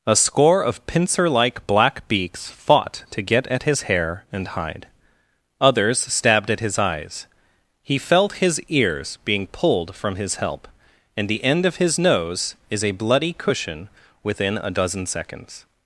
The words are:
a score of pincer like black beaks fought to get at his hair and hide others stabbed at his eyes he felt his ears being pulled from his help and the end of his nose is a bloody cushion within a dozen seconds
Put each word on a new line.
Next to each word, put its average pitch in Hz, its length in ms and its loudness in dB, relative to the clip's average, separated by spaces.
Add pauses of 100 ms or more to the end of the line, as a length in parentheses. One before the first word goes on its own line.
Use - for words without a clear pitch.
a 110 80 4
score 165 480 4
of - 240 -4
pincer 175 420 0
like 123 380 0
black 107 400 2
beaks 95 420 -4
fought - 600 2
to - 100 -6
get 113 260 0
at 127 160 -2
his 147 200 0
hair 87 480 -2
and 95 160 -6
hide 80 400 -8 (720)
others 120 400 4
stabbed 107 500 2
at 107 100 0
his 110 200 -2
eyes 85 480 -4 (560)
he 139 160 -2
felt 196 340 2
his 175 340 0
ears 95 580 -2
being 101 200 -2
pulled 92 500 -2
from 98 200 -4
his 98 200 -6
help 80 320 -6 (480)
and 104 140 -4
the 107 140 -2
end 160 240 2
of 170 80 -2
his 175 240 0
nose 95 560 0 (160)
is 107 120 -4
a 104 80 0
bloody 120 400 0
cushion 92 580 -6 (340)
within 101 340 -2
a 98 140 -6
dozen 92 340 -2
seconds - 600 -12 (200)